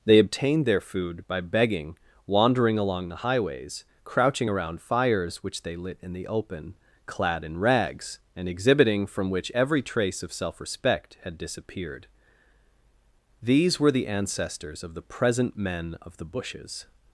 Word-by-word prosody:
They 110 0 +10
obtained 140 +9 +3
their 115 - +3
food 90 0 -7
by 95 0 -2
begging, 90 -4 0 0.3
wandering 115 +2 +4
along 90 -3 -2
the 85 - -12
highways, - - -2 0.2
crouching 125 -2 +2
around 85 -5 -3
fires 115 -9 0
which 95 0 -7
they 85 0 -7
lit 90 +1 -9
in 90 -1 -11
the 90 0 -9
open, 110 +1 -6 0.3
clad 85 -1 -2
in 80 +2 -9
rags, 125 +4 +1 0.2
and 90 0 -7
exhibiting 105 +1 +4
from 100 -2 -3
which 90 -1 -3
every 130 +3 +2
trace 95 -4 -2
of - - -10
self - - -6
respect - - -2
had 85 -4 -10
disappeared. - - -10 1.3
These 150 +9 +4
were 145 0 +6
the 130 -3 0
ancestors 100 -6 -4
of 85 -2 -12
the 85 - -11
present 120 -1 0
men 85 -4 -5
of 85 0 -19
the 85 - -11
bushes. 80 - -9
100 Hz, 155 wpm, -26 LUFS, 90-120 Hz, 1.3 s, They